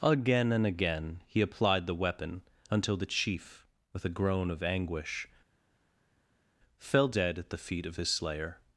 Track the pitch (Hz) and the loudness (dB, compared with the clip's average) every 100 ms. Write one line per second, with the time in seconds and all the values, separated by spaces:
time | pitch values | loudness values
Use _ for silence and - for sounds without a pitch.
0 | 147 147 123 123 120 113 107 85 90 80 | 4 4 4 4 4 4 2 2 0 0
1 | 80 85 - 107 101 - 107 95 87 85 | -4 -8 -4 0 0 2 2 2 0 -2
2 | 90 - 78 90 _ _ - 107 104 98 | -2 -2 -8 -10 _ _ -2 0 0 -2
3 | 95 - - 90 - - _ _ _ 90 | -2 -2 -2 -4 -8 -20 _ _ _ -6
4 | 92 87 98 95 90 82 85 92 87 80 | -6 0 0 0 -2 -2 -2 -2 -2 -4
5 | - - - - _ _ _ _ _ _ | -6 -10 -10 -18 _ _ _ _ _ _
6 | _ _ _ _ _ _ _ _ - 139 | _ _ _ _ _ _ _ _ 2 4
7 | 139 107 90 85 - 95 - 87 87 85 | 4 2 0 -2 -8 -10 -6 -6 -6 -6
8 | 85 - 82 76 80 85 _ | -4 -2 -4 -4 -8 -10 _